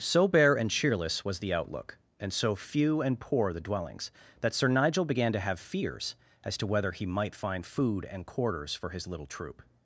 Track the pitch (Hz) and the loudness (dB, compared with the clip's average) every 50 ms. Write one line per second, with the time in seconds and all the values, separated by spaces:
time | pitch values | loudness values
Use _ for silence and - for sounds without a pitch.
0 | - - - 170 185 196 180 160 147 143 143 117 113 104 - - - 147 117 90 | -4 4 4 4 6 8 8 8 8 8 6 4 2 0 0 2 2 2 2 2
1 | 82 80 - - - 101 95 - 107 95 87 82 73 - - - - - - _ | 0 -2 -2 -2 -2 -4 -4 -2 -2 0 0 0 0 -2 -6 -8 -10 -12 -18 _
2 | _ _ _ _ 101 98 - - - 110 101 95 - - - 147 147 151 156 156 | _ _ _ _ -6 -4 -2 0 2 2 0 0 -6 -4 0 0 2 2 2 0
3 | 135 135 127 120 - - 143 127 107 95 82 85 80 92 101 98 87 67 50 - | 0 0 -2 -2 -2 0 2 2 2 2 0 -4 -4 -2 -2 -2 -4 -6 -10 -12
4 | - - _ - - - - - - 113 - - 139 127 127 131 139 160 156 190 | -12 -14 _ -20 -20 -20 -8 -2 -2 -2 2 2 2 4 4 4 4 4 2 0
5 | 180 147 135 127 120 113 107 101 95 98 92 90 - - - 190 170 85 62 - | 0 0 2 2 2 2 0 0 0 -2 -4 -4 -6 -8 -6 -4 -4 -4 -6 -6
6 | - - - _ _ _ _ _ - 107 107 - 113 95 104 104 98 95 87 - | -10 -10 -10 _ _ _ _ _ -8 -8 -4 -4 -2 0 2 2 2 0 -2 -4
7 | 104 92 90 98 107 95 - - - 101 95 90 87 - - - 139 120 104 92 | -4 -2 0 -2 -2 -2 -4 -6 -4 -4 -4 -4 -6 -6 0 0 2 2 2 -2
8 | - - 98 95 85 - - - 123 117 87 76 73 71 - - - 87 - 90 | -4 -6 -10 -10 -12 -8 -4 -2 -2 0 -2 -2 -6 -8 -8 -6 -6 -6 -6 -6
9 | - 90 90 78 73 - - - 87 71 - - - _ _ _ _ | -8 -8 -8 -8 -8 -10 -10 -10 -10 -10 -10 -14 -20 _ _ _ _